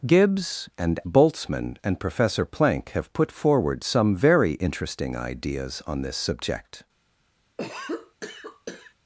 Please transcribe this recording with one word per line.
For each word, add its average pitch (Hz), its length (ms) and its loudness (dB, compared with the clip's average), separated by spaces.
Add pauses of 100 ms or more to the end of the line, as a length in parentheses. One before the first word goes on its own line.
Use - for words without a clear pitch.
Gibbs 190 640 2 (120)
and 85 240 0
Boltzmann 82 800 2
and 98 160 -2
Professor 101 460 0
Planck 107 440 -2
have - 220 -4
put 156 180 0
forward 90 520 0
some 107 340 2
very 131 440 4
interesting 76 560 -4
ideas 65 680 -6
on 73 160 -4
this 65 140 -6
subject. - 720 -6 (2250)